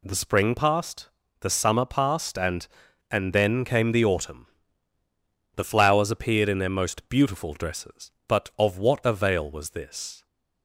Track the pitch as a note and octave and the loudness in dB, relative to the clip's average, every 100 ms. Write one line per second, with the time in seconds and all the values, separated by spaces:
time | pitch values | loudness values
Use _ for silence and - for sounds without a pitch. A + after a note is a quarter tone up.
0 | F#2+ F#2+ - G#2 G#2 A#2 D3+ D#3+ - - | -6 -8 0 2 2 2 0 0 -6 -16
1 | - _ _ _ F#2+ - A2 A2 B2+ - | -20 _ _ _ -4 0 2 2 0 0
2 | C3+ D#3 - F#2 F#2 F2 - _ _ _ | 0 -2 -6 -4 -2 -2 -8 _ _ _
3 | _ G#2+ F#2+ G2+ G#2 B2 B2+ A#2 A2+ A#2 | _ -4 0 2 2 0 0 0 2 2
4 | A2 F2+ - B1+ - _ _ _ _ _ | 2 0 -4 -14 -20 _ _ _ _ _
5 | _ _ _ _ _ - - A2 G2+ G2+ | _ _ _ _ _ -10 -2 4 6 6
6 | G2+ A2+ - A2 G2+ F#2+ F#2+ F#2+ F2+ - | 2 -2 -2 0 2 0 -2 -2 -4 -6
7 | _ B2+ C#3 F2 D#2+ D2 E2 - - _ | _ 2 2 0 -10 -8 -8 -8 -16 _
8 | - _ - G#2 - - G#2 F2+ A2 C#3+ | -20 _ -2 -2 -2 0 0 2 0 2
9 | C3+ G2+ G2 F2+ D2 D2+ D2 - C#2 - | 0 0 0 0 -4 -10 -10 -12 -12 -14
10 | - - _ _ _ _ | -14 -16 _ _ _ _